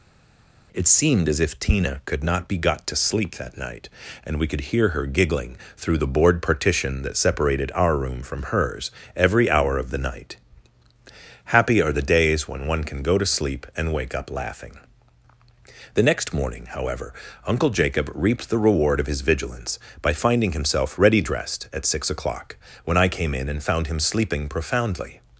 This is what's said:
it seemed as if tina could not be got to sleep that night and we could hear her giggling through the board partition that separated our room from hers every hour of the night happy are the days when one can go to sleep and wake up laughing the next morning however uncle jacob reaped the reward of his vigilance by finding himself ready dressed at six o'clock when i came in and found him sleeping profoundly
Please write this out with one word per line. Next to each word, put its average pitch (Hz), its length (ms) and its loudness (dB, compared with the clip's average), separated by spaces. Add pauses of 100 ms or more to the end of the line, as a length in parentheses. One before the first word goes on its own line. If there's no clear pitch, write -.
(720)
it 87 140 -2
seemed 110 420 4
as 76 120 2
if - 180 0
tina 76 460 0
could - 180 -4
not 87 240 0
be 98 100 -4
got 80 300 0
to - 100 -6
sleep 101 400 -2
that 64 200 -12
night 60 320 -12 (360)
and 78 140 -4
we 78 80 2
could 71 140 -4
hear 110 280 2
her 71 180 -2
giggling 69 500 0 (200)
through 82 220 -2
the 73 80 0
board 82 340 4
partition 71 640 0
that 65 140 -8
separated 69 580 0
our 85 220 2
room 64 260 -4
from 69 200 -8
hers 76 480 -4 (260)
every 92 340 4
hour 69 280 2
of 62 120 -6
the 67 80 -4
night - 380 -8 (1080)
happy 117 360 4
are 76 100 2
the 73 100 0
days 78 440 4
when 69 200 -8
one 80 180 0
can 69 180 -8
go 87 160 2
to 98 80 0
sleep 67 400 -4 (100)
and 80 160 -2
wake 67 220 -4
up 69 160 -6
laughing 60 480 -10 (1160)
the 107 100 4
next - 280 2
morning 58 340 -4
however 64 460 -6 (320)
uncle 127 260 2
jacob 76 440 0
reaped 104 340 0
the 113 100 0
reward 76 420 4
of 69 80 -2
his 69 140 -4
vigilance 67 540 -2 (240)
by 80 120 0
finding 117 400 2
himself 71 440 -2
ready 107 240 6
dressed - 520 -6
at 65 120 -6
six - 240 -2
o'clock - 480 -6 (280)
when 85 120 0
i 92 120 6
came 80 260 -2
in 67 140 -4
and 73 120 -4
found 82 280 0
him 80 100 -2
sleeping 76 480 -2
profoundly 98 760 -4 (180)